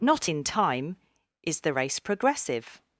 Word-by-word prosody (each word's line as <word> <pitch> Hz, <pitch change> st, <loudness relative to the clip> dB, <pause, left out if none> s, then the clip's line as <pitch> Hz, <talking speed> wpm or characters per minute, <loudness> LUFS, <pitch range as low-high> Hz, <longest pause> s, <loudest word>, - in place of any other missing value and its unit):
Not 290 Hz, -, +4 dB
in 150 Hz, -4 st, -1 dB
time 135 Hz, +10 st, +1 dB, 0.5 s
is 165 Hz, -2 st, -1 dB
the 155 Hz, -3 st, +1 dB
race 135 Hz, 0 st, 0 dB
progressive. 210 Hz, -, -1 dB
160 Hz, 140 wpm, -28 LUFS, 135-210 Hz, 0.5 s, Not